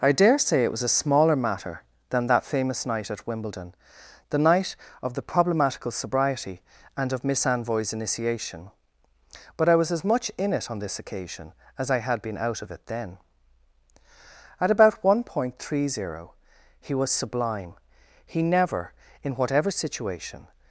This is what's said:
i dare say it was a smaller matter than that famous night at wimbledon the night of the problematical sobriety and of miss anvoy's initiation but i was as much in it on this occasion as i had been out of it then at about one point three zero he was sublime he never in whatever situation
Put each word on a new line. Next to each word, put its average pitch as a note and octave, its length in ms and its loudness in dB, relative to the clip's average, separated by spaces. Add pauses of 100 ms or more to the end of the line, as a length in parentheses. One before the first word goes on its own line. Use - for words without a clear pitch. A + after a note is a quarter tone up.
i C#3 80 6
dare G#3 280 6
say C#3+ 240 2
it G#2+ 80 2
was - 100 -6
a B2 200 0
smaller D3+ 340 4
matter G2+ 480 -4 (260)
than B2 160 0
that A#2+ 200 4
famous C3 420 -2
night A2+ 240 -4
at - 160 -8
wimbledon G#2+ 480 -8 (560)
the D3 80 2
night E3+ 360 4 (280)
of B2+ 100 -4
the B2+ 80 -4
problematical D#3+ 720 0
sobriety B2+ 720 -2 (360)
and C3 160 -2
of B2 100 -4
miss C#3 220 0
anvoy's A2+ 480 0
initiation A2 800 -4 (840)
but D#3+ 120 2
i E3+ 60 6
was E3 160 2
as E3 120 -2
much A3 360 0
in G3+ 140 0
it B2 180 -4
on A2 80 -6
this G2+ 180 -6
occasion F2 560 -10 (240)
as C3 140 -4
i B2+ 80 2
had A2+ 240 -4
been G#2+ 140 -6
out A2+ 260 -4
of F#2 80 -12
it - 160 -14
then G#2 320 -8 (1400)
at F#3+ 120 2
about G#3+ 320 6
one G#3 200 4
point B2+ 360 -4
three C#3+ 280 -2
zero F2+ 460 -6 (460)
he - 160 -6
was C3 160 0
sublime A2 640 -4 (500)
he - 160 -2
never E3 520 2 (280)
in C#3 140 -4
whatever C3+ 340 2
situation - 760 -6 (240)